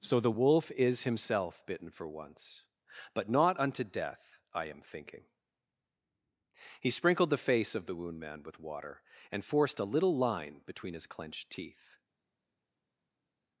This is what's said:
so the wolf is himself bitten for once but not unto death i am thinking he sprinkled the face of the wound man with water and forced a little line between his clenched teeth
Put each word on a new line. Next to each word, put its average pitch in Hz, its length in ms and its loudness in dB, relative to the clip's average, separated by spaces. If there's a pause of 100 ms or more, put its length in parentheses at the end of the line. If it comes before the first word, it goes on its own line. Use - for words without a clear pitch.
so - 180 4
the 117 120 4
wolf 135 420 6
is 123 320 2
himself 107 640 -2
bitten 85 240 -8
for 80 180 -10
once 76 580 -14 (460)
but 98 160 -4
not 160 300 4
unto 135 260 0
death - 560 -8 (120)
i 82 120 -4
am 73 160 -12
thinking - 460 -16 (1500)
he 127 100 2
sprinkled 170 400 4
the 143 60 4
face 120 380 2
of 90 120 -4
the 92 80 -4
wound 85 240 -6
man 76 240 -10
with 78 160 -16
water 73 440 -10 (280)
and 101 140 -6
forced 147 340 2
a 104 60 0
little 156 320 2
line 85 480 -2
between - 300 -10
his 80 120 -10
clenched - 440 -10
teeth - 480 -12 (1600)